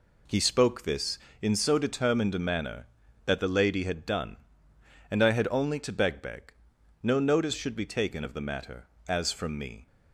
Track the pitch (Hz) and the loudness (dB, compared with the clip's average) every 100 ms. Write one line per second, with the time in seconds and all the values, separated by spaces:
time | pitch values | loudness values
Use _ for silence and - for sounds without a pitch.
0 | _ _ - 104 - - 123 120 - 71 | _ _ -2 0 2 4 4 4 -4 -2
1 | - - - - 107 104 - 151 143 - | -4 -8 -14 -4 0 0 2 2 2 0
2 | 123 117 104 92 87 87 67 57 - _ | 2 2 2 0 0 -2 -4 -10 -16 _
3 | - _ - 92 92 95 101 92 90 82 | -20 _ 0 0 4 4 4 2 -2 -6
4 | 82 101 58 - - _ _ - - - | -4 -4 -4 -12 -20 _ _ -20 -20 -20
5 | - 104 113 113 110 131 143 151 - 98 | -4 4 4 4 2 0 0 -4 -6 0
6 | 98 71 64 60 - _ - _ _ _ | 0 -2 -12 -12 -16 _ -20 _ _ _
7 | 113 135 139 151 160 139 135 113 98 - | 0 2 4 2 2 -4 -6 -6 -4 -2
8 | 110 80 73 73 71 69 - 62 - _ | -2 -4 -8 -6 -6 -6 -8 -16 -18 _
9 | - 90 85 - 82 73 67 55 - _ | -4 -2 -2 -4 -6 -6 -10 -12 -20 _
10 | _ | _